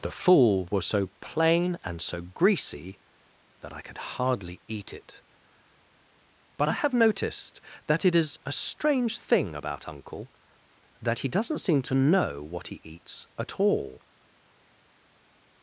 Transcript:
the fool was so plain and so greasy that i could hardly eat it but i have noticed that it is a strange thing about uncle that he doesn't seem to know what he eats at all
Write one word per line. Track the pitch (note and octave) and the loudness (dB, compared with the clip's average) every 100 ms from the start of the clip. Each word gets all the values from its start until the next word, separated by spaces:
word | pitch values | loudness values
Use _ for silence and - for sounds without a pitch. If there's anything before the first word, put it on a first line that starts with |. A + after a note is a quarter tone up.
the | - | -8
fool | - - F3 A#2+ F#2+ F2 | 0 6 8 8 4 2
was | G2+ - | -2 2
so | G#2 F#2+ _ | 0 0 _
plain | - - D#3+ E3+ F3+ E3+ | -8 2 4 4 2 -2
and | - E2+ | -6 -6
so | - F2 | -6 -8
greasy | F2 - G3 F#3+ - D2 F2 - _ _ _ _ _ _ | -10 2 2 2 -4 -8 -12 -14 _ _ _ _ _ _
that | - | -14
i | D2+ | -12
could | - - | -14 -12
hardly | - - B2+ A#2+ F2+ F2+ - | -10 -2 0 0 -4 -12 -8
eat | G#2+ - | -8 -8
it | D#2 - - _ _ _ _ _ _ _ _ _ _ _ _ _ - | -14 -14 -20 _ _ _ _ _ _ _ _ _ _ _ _ _ -2
but | - | 0
i | |
have | A3+ C#4+ | 2 0
noticed | A#3+ A3+ - F2 - - - - - - | 4 4 4 -4 -4 -14 -18 -20 -16 0
that | D#3 | 2
it | F#3 E3+ | 4 4
is | D#3 - - | 2 -6 -8
a | |
strange | - - - D4+ C4+ A#3+ - | -6 -8 -2 0 2 0 -4
thing | - G#3+ G2 D2+ | 2 2 2 -4
about | D2+ D2 - | -6 -6 -8
uncle | D2 - D#2+ B2 _ _ _ _ _ _ _ | -12 -10 -10 -10 _ _ _ _ _ _ _
that | A2+ A#2 | -4 -2
he | B2+ | -2
doesn't | E3+ A#3 D#4 | -2 -2 -2
seem | - D3 | 2 2
to | - | 2
know | C3+ C3+ F#3 G2 C#2+ D2+ | 2 4 4 2 -4 -8
what | E2+ - | -8 -8
he | F2+ | -12
eats | E2 E2 - - - - | -12 -14 -12 -14 -12 -8
at | A2+ - | -8 0
all | G#3 A#2+ C#2 C2 _ _ _ _ _ _ _ _ _ _ _ _ _ _ _ _ | 0 0 -2 -12 _ _ _ _ _ _ _ _ _ _ _ _ _ _ _ _